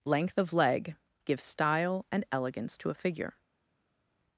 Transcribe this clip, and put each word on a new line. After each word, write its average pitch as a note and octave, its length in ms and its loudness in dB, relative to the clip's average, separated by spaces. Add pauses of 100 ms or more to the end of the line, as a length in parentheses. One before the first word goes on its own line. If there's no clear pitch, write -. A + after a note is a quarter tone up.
Length D3 360 0
of F#3 120 0
leg D#3 440 2 (300)
gives C3+ 180 0
style E3 680 0
and D#3+ 200 0
elegance C3 480 -4
to - 100 -4
a D#3 60 -4
figure. - 400 -6 (1040)